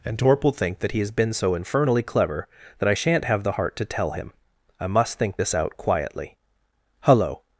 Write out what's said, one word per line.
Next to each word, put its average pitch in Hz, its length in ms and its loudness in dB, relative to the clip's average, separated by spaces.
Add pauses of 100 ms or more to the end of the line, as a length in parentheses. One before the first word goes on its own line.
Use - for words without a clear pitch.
"And 117 140 -6
Torp 135 260 4
will 147 80 4
think 95 280 -4
that 104 140 -4
he 107 60 0
has 104 120 -2
been 113 220 0
so 92 200 0
infernally 120 500 0
clever 85 440 -2 (320)
that 101 100 2
I 104 60 4
shan't 165 320 0
have 104 180 0
the 98 100 -2
heart 92 240 -2
to 110 80 -4
tell 87 280 -4
him. - 200 -10 (480)
I 92 60 -6
must 107 320 0
think 104 200 -2
this - 180 -2
out 80 240 -2
quietly." - 580 -4 (720)
"Hullo!" 101 360 4 (180)